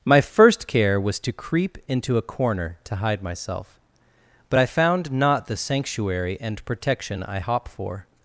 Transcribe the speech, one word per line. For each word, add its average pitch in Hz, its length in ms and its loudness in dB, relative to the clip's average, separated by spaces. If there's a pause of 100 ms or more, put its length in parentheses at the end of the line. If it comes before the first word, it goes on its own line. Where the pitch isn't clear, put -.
My 139 160 6
first 220 460 6
care 101 340 2
was 98 200 -2
to - 120 -6
creep - 460 -4 (100)
into 127 300 -2
a 110 60 0
corner 90 640 -4
to - 100 -6
hide 104 260 -2
myself; 90 460 -8 (840)
but 135 100 4
I 131 80 6
found 165 460 0
not 135 380 2
the 117 80 -4
sanctuary 98 840 -4
and 107 240 -6
protection 113 600 -4
I 98 160 -6
hop 120 320 -4
for. 98 360 -10 (180)